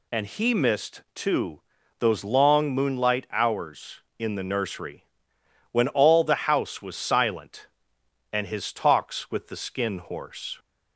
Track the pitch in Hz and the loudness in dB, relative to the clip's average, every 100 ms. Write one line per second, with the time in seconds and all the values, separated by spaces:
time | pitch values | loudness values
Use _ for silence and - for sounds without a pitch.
0 | _ 113 104 - 233 226 127 107 - - | _ -6 -6 -4 -2 2 2 0 -4 -16
1 | _ - 196 165 95 76 _ _ _ _ | _ -6 -2 0 -2 -8 _ _ _ _
2 | 113 107 101 131 143 147 151 131 139 127 | 2 2 2 4 6 4 2 -2 -2 0
3 | 123 127 - 107 117 104 82 76 - - | 0 0 -4 0 0 0 -6 -14 -20 -20
4 | _ _ 113 101 92 98 95 - 78 - | _ _ -4 -4 -2 -2 -2 -6 -12 -14
5 | _ _ _ _ _ _ _ 117 123 143 | _ _ _ _ _ _ _ 0 0 6
6 | 147 165 160 117 - 147 104 - 98 - | 6 6 4 0 2 0 0 -8 -10 -8
7 | - 123 120 85 80 - - _ _ _ | 0 2 2 -2 -12 -20 -20 _ _ _
8 | _ _ _ 107 101 107 - - 151 123 | _ _ _ -6 -4 -6 -8 0 4 4
9 | - - - 107 _ 90 - - 113 95 | 0 -12 -6 -8 _ -12 -10 -4 -4 -4
10 | - 85 67 - - - _ _ _ | -8 -10 -10 -14 -14 -14 _ _ _